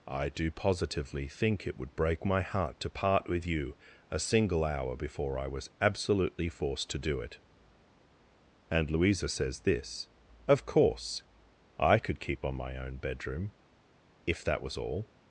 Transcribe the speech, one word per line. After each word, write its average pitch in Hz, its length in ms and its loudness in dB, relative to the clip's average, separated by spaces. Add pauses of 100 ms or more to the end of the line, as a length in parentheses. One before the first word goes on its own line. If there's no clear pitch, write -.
I 71 220 -2
do 80 200 -2
positively 76 760 -2
think 110 400 0
it - 100 -6
would 65 180 -10
break 80 300 0
my 95 160 2
heart 90 380 -2
to 104 100 -6
part - 400 0
with 87 160 0
you 78 320 -2 (320)
a 85 100 -2
single 90 440 2
hour 67 320 -2
before 69 420 -4
I 67 100 -4
was 69 220 -8 (100)
absolutely 98 720 2
forced 69 400 -4
to 76 100 -4
do 67 220 0
it, - 180 -12 (1300)
and 80 200 4
Louisa 85 400 4
says 65 320 -4
this - 480 -2 (380)
of 139 180 4
course - 560 2 (560)
I 92 220 6
could - 200 -4
keep - 240 -4
on 67 120 -2
my 64 200 -6
own 65 220 -8
bedroom, 67 560 -6 (720)
if - 180 -2
that 69 180 0
was - 160 -8
all." 65 340 -4 (200)